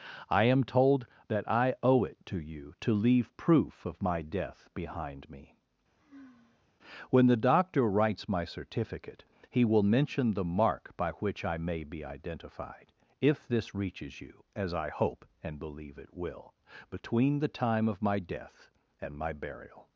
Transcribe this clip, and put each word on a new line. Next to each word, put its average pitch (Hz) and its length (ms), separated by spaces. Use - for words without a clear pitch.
I 98 160
am 131 180
told 131 420
that 104 220
I 127 340
owe 131 200
it - 140
to 95 120
you 76 420
to 120 120
leave 117 440
proof - 480
of 82 160
my 87 200
death 80 520
behind 78 560
me. - 260
When 127 180
the 123 80
doctor 131 480
writes 107 440
my 90 160
certificate, - 800
he 123 140
will 107 200
mention 120 480
the 92 120
mark 87 540
by 85 140
which 101 340
I 85 120
may 82 260
be 76 200
identified, - 880
if 143 260
this 113 280
reaches 95 460
you - 220
(as 95 180
I 78 160
hope - 360
and 76 160
believe 73 400
it - 160
will) 87 400
between 139 500
the 147 80
time 110 400
of 104 140
my 101 180
death - 500
and 71 180
my 78 140
burial. 73 640